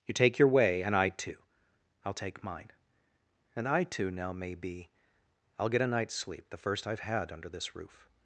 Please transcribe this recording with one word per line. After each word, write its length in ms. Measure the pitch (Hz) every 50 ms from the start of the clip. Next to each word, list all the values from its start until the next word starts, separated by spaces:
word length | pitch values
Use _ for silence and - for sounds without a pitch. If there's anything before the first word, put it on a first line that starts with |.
| _
You 80 | - 104
take 260 | - 127 123 117 -
your 80 | 147
way, 340 | 135 131 135 117 95 90 90
and 140 | 92 104 104
I 140 | 95 95 95
too' 280 | - - - 92 78 - _ _ _ _ _ _ _ _ _ _ _ _ _
I'll 100 | 98 98
take 300 | - - 98 90 - -
mine. 280 | 98 87 78 - - _ _ _ _ _ _ _ _ _ _ _ _ _ _ _ _ _
And 120 | 117 117
I 160 | 131 147 175 185
too' 280 | 175 - - 101 95
now 220 | 92 92 90 92 90
may 220 | 92 92 90 90
be 340 | 87 90 92 87 87 87 _ _ _ _ _ _ _ _ _ _ _ _ _ _ -
I'll 100 | 101 113
get 120 | 117 123
a 60 | 131
night's 280 | 123 120 117 113 - -
sleep, 340 | - - 98 85 - - _
the 80 | -
first 300 | - - 101 101 - -
I've 140 | 104 110 -
had 300 | - 107 113 110 87 78
under 160 | 78 80 85
this 280 | 87 87 85 - - -
roof. 320 | 85 82 - - - - _ _ _ _